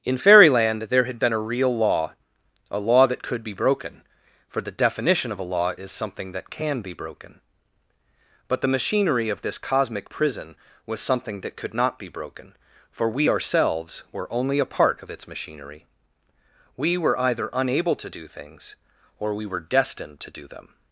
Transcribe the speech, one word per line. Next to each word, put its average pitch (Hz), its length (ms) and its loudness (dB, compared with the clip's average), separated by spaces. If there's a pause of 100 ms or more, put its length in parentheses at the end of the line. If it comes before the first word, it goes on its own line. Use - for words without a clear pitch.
In 127 140 -2
fairyland 123 640 8
there 123 200 2
had 120 160 -4
been 120 140 2
a 110 140 -2
real 123 280 0
law; 92 380 2 (580)
a 104 80 -4
law 120 260 6
that 120 160 -4
could 117 220 -6
be 107 100 -8
broken, 110 480 -2 (480)
for - 100 -4
the 95 180 -8
definition 123 540 0
of 95 80 -6
a 90 100 -6
law 90 220 0
is 95 200 -10
something 98 400 -8
that 92 180 -10
can 147 320 -4
be 92 120 -10
broken. - 460 -14 (1080)
But 131 140 -2
the 131 140 2
machinery 135 540 0
of 104 140 -4
this 104 160 -6
cosmic 120 500 -2
prison 92 460 -4 (320)
was 110 140 -6
something 117 400 -2
that 104 140 -10
could 104 200 -8
not 123 240 0
be 98 80 -12
broken; 78 500 -12 (320)
for 117 220 -2
we 139 180 0
ourselves 98 840 0
were 95 220 -6
only 131 260 0
a 135 140 -2
part - 300 2
of - 80 -12
its - 180 -12
machinery. 76 580 -12 (920)
We 170 180 0
were 156 240 2
either 120 320 0
unable 135 440 0
to 98 140 -12
do 85 200 -12
things - 480 -16 (420)
or 107 160 -2
we 107 140 -4
were 92 120 -2
destined 82 600 -2
to - 100 -14
do 71 160 -14
them. - 300 -18 (160)